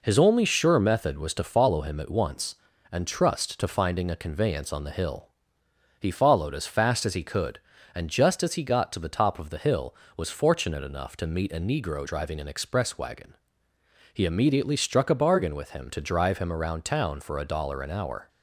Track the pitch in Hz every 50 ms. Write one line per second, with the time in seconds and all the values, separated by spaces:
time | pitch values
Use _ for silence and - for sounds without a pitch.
0 | - 117 98 123 170 208 226 240 220 - - - - 170 175 127 98 107 110 113
1 | - - 69 71 76 80 - - 82 - - 117 127 127 87 76 71 78 73 76
2 | 76 - 87 113 117 - - - - - - _ _ _ _ _ _ _ - 90
3 | 87 - - - 180 151 - - - - - - - - - - 95 90 90 90
4 | 90 87 87 - - 85 73 82 110 107 78 73 73 - - 73 73 71 - -
5 | 92 76 67 - - _ _ _ _ _ _ _ _ _ _ _ _ _ _ _
6 | - 95 - - 135 147 139 95 76 73 69 73 - - - 110 110 120 120 -
7 | - 107 - 92 78 - - 101 82 62 - - _ _ _ - - - - 87
8 | 85 78 - - 131 180 185 - - 160 - 170 143 127 120 123 95 - - 98
9 | 80 78 - - 107 101 - - 82 73 - - - 147 127 78 65 64 _ -
10 | - - _ - 82 - - - - 156 165 - - 90 80 71 67 73 69 71
11 | 65 - - - - 80 80 90 98 - 82 82 87 104 135 156 110 85 76 73
12 | 71 - - 76 76 73 80 73 71 71 71 - - - - 127 120 - - -
13 | 64 60 - - - - - _ _ _ _ _ _ _ _ _ _ _ _ _
14 | - - _ - 95 85 82 95 127 151 135 139 - 135 147 - - - - 123
15 | 135 - 160 123 151 165 185 - 95 80 73 73 71 - - 73 67 64 - -
16 | 76 - 87 85 90 92 98 - 92 87 82 80 80 80 82 82 - - 147 151
17 | 123 82 71 69 - - 73 71 73 - 71 78 76 69 69 67 67 71 85 104
18 | 95 69 58 50 - _ _ _